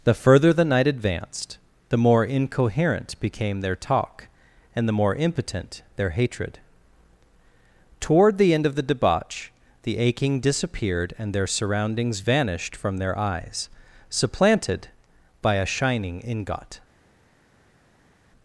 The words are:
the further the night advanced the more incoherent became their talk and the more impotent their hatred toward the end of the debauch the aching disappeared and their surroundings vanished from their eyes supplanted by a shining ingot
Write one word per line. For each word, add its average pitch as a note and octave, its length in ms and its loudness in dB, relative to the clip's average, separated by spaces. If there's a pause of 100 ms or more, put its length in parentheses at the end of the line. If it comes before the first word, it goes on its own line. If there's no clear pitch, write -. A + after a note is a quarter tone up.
the A#2 120 4
further C#3 360 6
the E3 140 2
night C3 220 2
advanced G#2+ 720 -4 (300)
the B2 80 2
more A#2 280 6
incoherent C3 920 -2
became G2+ 420 -4
their F#2+ 140 -2
talk - 540 -4 (460)
and A#2 120 0
the G#2+ 120 0
more G#2 140 2
impotent C#3+ 720 -4 (120)
their G2 140 -2
hatred - 480 -4 (1400)
toward G3 400 4
the G3 120 6
end D#3 140 2
of D3 80 0
the C#3+ 80 -2
debauch B2+ 680 -2 (320)
the G#2 160 -4
aching C3 400 0
disappeared G#2+ 800 -2
and G#2 140 -6
their G2 140 0
surroundings G#2+ 760 -2
vanished A2+ 580 -2
from F#2+ 200 -4
their F#2+ 200 -2
eyes G2 500 -6 (400)
supplanted - 800 0 (540)
by G#2 140 2
a F#2+ 100 0
shining G2+ 560 -4
ingot A2 580 -8 (1600)